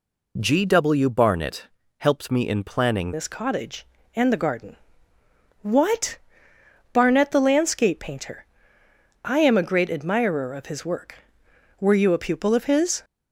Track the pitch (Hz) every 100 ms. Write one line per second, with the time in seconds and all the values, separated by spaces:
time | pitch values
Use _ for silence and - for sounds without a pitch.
0 | _ _ _ - 113 160 196 180 151 147
1 | 135 113 117 87 76 - - _ _ _
2 | 147 143 - 127 - 104 101 - 123 104
3 | 90 151 - - 240 208 - - - _
4 | _ - 254 208 156 120 104 - _ _
5 | _ _ _ _ _ _ 208 247 349 453
6 | - - _ _ _ _ _ _ _ 240
7 | 247 262 285 294 269 277 330 - 214 151
8 | - 139 - - _ _ _ _ _ _
9 | _ _ - 277 302 220 170 185 175 160
10 | 156 214 233 151 127 139 - 147 - -
11 | - - _ _ _ _ _ _ 196 208
12 | 196 170 - 160 208 233 - 285 349 -
13 | _ _ _